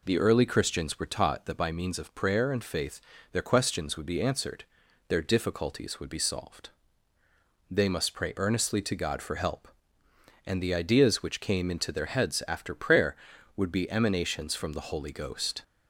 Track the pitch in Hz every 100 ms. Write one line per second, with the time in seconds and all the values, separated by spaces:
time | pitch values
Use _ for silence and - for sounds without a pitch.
0 | - 90 104 117 123 - 95 - 78 -
1 | 80 - 85 65 - - 85 82 90 82
2 | 78 - 98 104 131 127 - 80 69 -
3 | - - - 90 - 123 127 - 73 -
4 | 76 85 120 139 - - - _ _ _
5 | _ 87 78 113 101 - 78 - - -
6 | 71 80 - - - - - _ _ _
7 | _ _ _ _ _ _ _ 92 98 87
8 | - - 87 - 98 113 - 107 - 98
9 | 80 71 - 80 85 78 - _ _ _
10 | _ _ - _ - 92 90 87 85 123
11 | 131 - 82 - - 92 90 85 - 80
12 | 80 131 95 - - 85 - - - 160
13 | 78 - - - - - 92 92 90 107
14 | 113 92 82 - 76 - 82 76 - 80
15 | 73 - 73 - - - - _